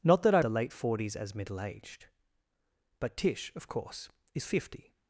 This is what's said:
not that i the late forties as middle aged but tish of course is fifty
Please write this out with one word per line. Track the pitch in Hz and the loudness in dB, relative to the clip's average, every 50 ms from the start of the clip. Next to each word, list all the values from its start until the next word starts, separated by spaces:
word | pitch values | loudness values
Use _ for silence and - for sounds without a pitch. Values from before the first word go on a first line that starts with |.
| - | 8
not | 165 180 185 180 | 6 6 8 8
that | 220 196 | 6 6
i | 180 | 6
the | 147 113 | 4 4
late | 110 113 120 - | 2 0 -2 -2
forties | - - - 120 113 107 110 104 104 | -4 -4 -2 -2 0 0 -2 -6 -6
as | - 104 98 98 | -8 -8 -8 -6
middle | 104 98 - 98 92 | -8 -8 -6 -6 -8
aged | 98 101 92 104 - - - - - _ _ _ _ _ _ _ _ _ _ _ _ _ _ _ _ _ _ _ | -8 -8 -10 -12 -16 -18 -20 -20 -20 _ _ _ _ _ _ _ _ _ _ _ _ _ _ _ _ _ _ _
but | - 120 _ | -8 -6 _
tish | - - 180 123 - - - _ | 0 0 0 0 0 -10 -12 _
of | - - | -16 -12
course | _ - - - - - - - - _ _ _ _ _ | _ -8 -8 -8 -8 -14 -14 -16 -16 _ _ _ _ _
is | 135 - | -8 -4
fifty | - - 190 - - - - _ _ _ _ _ | -2 -2 -2 -2 -4 -16 -18 _ _ _ _ _